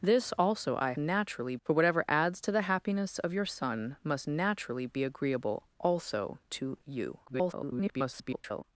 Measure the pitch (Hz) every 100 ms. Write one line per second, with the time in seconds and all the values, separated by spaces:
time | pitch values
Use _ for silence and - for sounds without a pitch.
0 | 180 240 - - 185 220 - 120 131 127
1 | 151 196 208 - 123 127 - 156 170 165
2 | - 147 170 180 - 208 185 190 - 196
3 | 196 - 170 185 202 - 131 113 113 143
4 | 156 139 - 151 196 202 - 123 127 135
5 | 135 - 139 127 113 - _ _ 180 175
6 | - 107 95 - _ - 131 - - 135
7 | 69 - - 127 180 - 143 123 196 131
8 | 131 - - - - - -